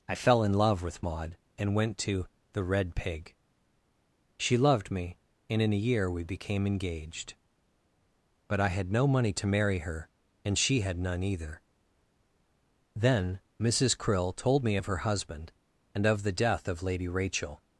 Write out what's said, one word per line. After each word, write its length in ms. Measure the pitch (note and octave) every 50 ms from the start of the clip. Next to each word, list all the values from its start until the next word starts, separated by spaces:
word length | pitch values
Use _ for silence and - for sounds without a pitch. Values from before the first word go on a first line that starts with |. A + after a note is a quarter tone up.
| _
"I 80 | - F#2
fell 280 | - - B2+ B2 A#2 A2
in 100 | G2+ G2
love 280 | G2+ G#2+ A2 G#2 F2
with 220 | F2 E2+ - - -
Maud 340 | F2 D#2+ D#2+ E2 E2 E2+ _ _ _ _
and 180 | - G#2 G2+ G2+
went 220 | G#2+ A2 A2+ G2+ -
to 260 | - G#2 G2 F#2 F2+ - _ _ _ _ -
'The 100 | G#2 F#2
Red 320 | F2 F#2+ G2+ G2 F2 -
Pig.' 400 | - - F#2+ E2+ E2 E2+ - _ _ _ _ _ _ _ _ _ _ _ _ _ _ _ _ _ _ _ _ _ -
She 180 | - - C3
loved 340 | A#2+ C3+ D3 C#3 A2 - -
me, 280 | G2+ F#2 F2 F2 F2+ _ _ _ _ _ _ -
and 120 | A2+ A2
in 120 | A2 G#2+ G#2
a 100 | G2+ G#2
year 260 | B2 B2 A2 F#2+ F2+
we 140 | F2+ F2 E2+
became 420 | E2+ G2 - - - G2+ G2 G2+
engaged. 720 | G2+ G2+ F#2+ F#2+ F2+ E2 D#2+ D#2 D#2+ - - - - - _ _ _ _ _ _ _ _ _ _ _ _ _ _ _ _ _ _ _ _ _ _
But 140 | _ G#2 G2
I 80 | G2+ G2
had 240 | F2 G2+ F#2+ F2+ G2+
no 160 | A#2 C3 C#3+
money 240 | C3+ C3 A#2+ G#2+ F#2
to 140 | - -
marry 320 | G2+ G2 G#2 G#2+ G2+ G2 F2
her, 300 | D#2 E2+ D#2+ D#2+ D#2+ _ _ _ _ _ _ _ _
and 120 | G2+ G2+
she 240 | - - - C3+ B2+
had 180 | G2 F#2+ F2 F2
none 220 | F#2 F2+ F2 F2
either. 400 | F#2 G2+ G2 E2+ E2 D#2 E2 - _ _ _ _ _ _ _ _ _ _ _ _ _ _ _ _ _ _ _ _ _ _ _ _ _ _ _
Then 460 | A2 G#2+ B2+ C3+ G#2 F#2 F2+ F#2 F#2+ _ _ _ _
Missus 340 | G#2+ A#2 A2+ - C#3 A#2 -
Krill 400 | - - - G#2 F#2 F2+ F#2 F2+
told 300 | - - B2 C3+ D3
me 140 | B2+ A2+ G2+
of 100 | G2 F#2
her 220 | - G2 E2+ -
husband 460 | A2 G#2 G2+ - - E2 D#2 E2 - _ _ _ _ _ _ _ _ _
and 120 | G2+ G2+
of 180 | G#2+ A2 G2+ G2+
the 100 | G#2 F#2
death 340 | - A#2 A#2 G2+ E2+ -
of 160 | - F2+ E2 F#2
Lady 240 | F#2 F#2 F2+ F2+
Rachel." 540 | F2 F2 F#2 F#2+ F#2 - - - D2+ D2 - _ _ _